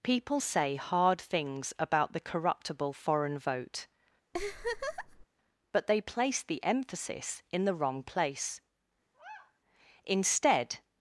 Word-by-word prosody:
People 250 +4 +2
say 140 - +1
hard 180 +5 +4
things 140 -6 -3
about 160 -1 +2
the 165 - -4
corruptible 165 -5 -2
foreign 145 0 0
vote, 130 -2 -4 1.8
but - - +2
they 210 0 +5
place 245 +5 0
the 325 -1 -4
emphasis 230 -6 -2
in 180 +2 +1
the 195 -1 +2
wrong 135 -4 -1
place. 140 +2 -1 1.4
Instead 195 -1 +4
170 Hz, 105 wpm, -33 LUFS, 140-200 Hz, 1.8 s, they